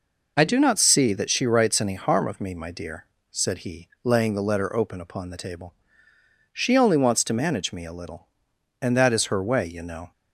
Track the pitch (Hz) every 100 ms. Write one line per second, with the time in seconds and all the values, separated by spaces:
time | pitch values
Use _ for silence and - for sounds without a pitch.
0 | _ _ _ - 160 240 285 214 - -
1 | 123 95 - - 123 113 110 - 98 95
2 | - 180 131 98 98 85 85 95 87 78
3 | _ _ _ - - 92 101 82 87 _
4 | 127 117 113 101 101 104 98 117 107 90
5 | 87 101 90 90 95 87 90 _ _ _
6 | _ _ _ _ _ - - 262 240 151
7 | 127 117 - 117 160 123 - 90 85 85
8 | 85 82 _ _ _ _ _ _ 123 123
9 | 127 110 - 98 98 131 87 85 85 82
10 | 82 _ _